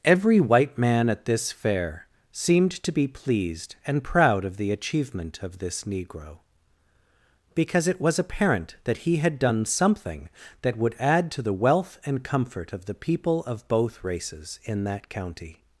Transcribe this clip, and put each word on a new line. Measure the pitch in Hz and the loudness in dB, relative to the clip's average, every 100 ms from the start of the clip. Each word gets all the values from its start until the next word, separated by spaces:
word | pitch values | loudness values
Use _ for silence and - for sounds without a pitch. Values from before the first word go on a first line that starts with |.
Every | 151 185 214 220 | 6 4 6 6
white | 127 120 143 - | 6 6 4 2
man | 120 117 117 | 2 4 2
at | 104 | 0
this | - 113 - | 0 -2 -2
fair | - 110 95 85 80 - _ _ | -4 -2 0 -2 -8 -18 _ _
seemed | - - 175 185 | -6 2 4 4
to | - - | 0 -4
be | 151 139 | 0 -2
pleased | - 135 113 87 82 - - | -4 -2 0 0 -6 -12 -12
and | - 143 | -4 -4
proud | - 175 151 101 | 0 4 4 4
of | 95 95 | -2 -4
the | 101 | -4
achievement | 104 - 156 135 95 82 - | -4 -2 -4 -4 -8 -10 -10
of | 92 90 | -12 -8
this | 90 - | -8 -6
Negro, | 104 95 87 80 76 78 _ _ _ _ _ _ _ _ _ _ _ | -6 -6 -8 -14 -16 -20 _ _ _ _ _ _ _ _ _ _ _
because | - 160 175 165 | -2 0 2 0
it | 180 | 0
was | 156 160 | 0 0
apparent | 262 - 202 104 80 - | -2 0 2 2 -2 -8
that | - 113 | -4 -2
he | 170 170 | 0 0
had | 165 139 | 0 0
done | 127 113 | 0 2
something | 110 - 190 202 - 76 71 - - - | -2 2 2 2 -4 -12 -16 -20 -20 -6
that | 127 110 | -4 0
would | 117 - | -2 0
add | 131 165 170 | 2 2 0
to | - | -4
the | 110 | -4
wealth | 95 120 170 180 - | 2 4 2 0 -12
and | - 135 | -6 -6
comfort | 131 139 123 95 82 | -2 -2 -2 -6 -10
of | 98 95 | -10 -10
the | |
people | 98 - 170 175 165 | -8 -4 -2 0 -2
of | 127 113 _ | -4 -10 _
both | 113 117 - | 0 0 -4
races | 92 87 - 78 76 - | -6 -6 -8 -14 -16 -14
in | - 101 | -6 -4
that | 101 101 - | -4 -6 -8
county. | - 90 85 80 80 _ _ | -8 -8 -10 -16 -20 _ _